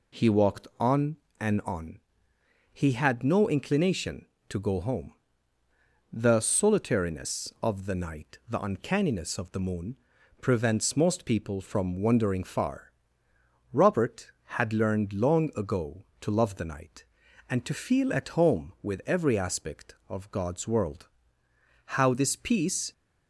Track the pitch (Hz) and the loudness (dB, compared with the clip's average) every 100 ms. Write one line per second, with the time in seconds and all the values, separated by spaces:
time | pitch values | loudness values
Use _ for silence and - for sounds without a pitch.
0 | _ - 117 104 101 - - _ 120 143 | _ 2 4 6 4 2 -18 _ 2 2
1 | 147 156 _ _ 107 104 - 87 80 95 | 0 -6 _ _ -2 -2 -2 -8 -10 -16
2 | _ _ _ _ _ _ _ - 143 123 | _ _ _ _ _ _ _ -2 0 2
3 | 143 117 131 190 214 147 - 147 185 175 | 0 2 2 4 4 0 0 0 2 0
4 | - 69 - _ _ 104 101 92 98 113 | -6 -10 -16 _ _ -4 -2 -2 -2 -6
5 | 73 _ _ _ _ _ _ _ _ _ | -8 _ _ _ _ _ _ _ _ _
6 | _ 117 117 113 - - 208 202 - 107 | _ 0 4 4 4 2 4 2 2 0
7 | 87 73 - - - _ 117 98 95 92 | 0 -4 -8 -8 -10 _ -4 -2 -4 -4
8 | 87 80 - - - 113 101 95 - 196 | -4 -10 -14 -20 -8 -6 -4 -6 -2 0
9 | 190 98 78 - 87 98 92 90 90 131 | 2 -2 -4 -8 -6 -4 -4 -4 -8 -12
10 | _ _ _ _ - 120 117 107 - 135 | _ _ _ _ 0 2 2 2 0 2
11 | 170 - - 107 - 98 - 107 92 90 | 2 2 -2 -2 0 -8 -4 -2 -2 0
12 | 110 120 107 92 90 - 85 69 - _ | 2 4 2 0 -4 -4 -4 -6 -18 _
13 | _ _ _ _ _ _ _ 123 202 156 | _ _ _ _ _ _ _ 4 4 4
14 | 120 - - _ _ - 117 107 110 107 | -2 -4 -20 _ _ -4 -2 2 2 2
15 | 101 101 123 160 156 - 98 98 76 92 | 0 0 2 2 0 -4 -4 -4 -4 -12
16 | - _ - 107 113 95 85 76 85 - | -20 _ -2 0 0 -2 -10 -10 -16 -20
17 | _ _ _ - - 127 - 147 - 254 | _ _ _ -20 -4 -4 -4 -8 0 0
18 | 269 143 - - 170 98 73 - 101 92 | 2 -2 -2 2 4 2 -4 -8 -6 -6
19 | - 180 156 107 92 - 78 71 - - | -2 0 2 2 0 -6 -8 -12 -18 -20
20 | _ 98 101 104 87 90 - 113 85 73 | _ -10 -6 -4 -4 -6 -2 0 0 -6
21 | - _ _ _ _ _ _ _ - - | -20 _ _ _ _ _ _ _ -8 2
22 | 131 127 139 - - 233 151 - - _ | 2 2 -2 -2 -2 0 0 -4 -8 _
23 | _ _ | _ _